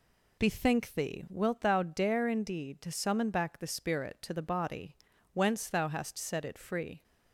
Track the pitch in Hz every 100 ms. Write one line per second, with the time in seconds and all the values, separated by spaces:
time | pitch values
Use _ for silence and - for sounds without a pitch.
0 | _ _ _ _ 220 - 254 240 - -
1 | 143 - - 180 214 233 214 190 175 156
2 | 196 233 233 226 202 175 139 139 175 -
3 | 202 214 226 185 170 - 170 - - 156
4 | 131 - - 165 156 180 165 - 180 -
5 | _ _ _ 180 196 220 - 180 156 151
6 | - - - 165 151 - - 175 - 156
7 | _ _ _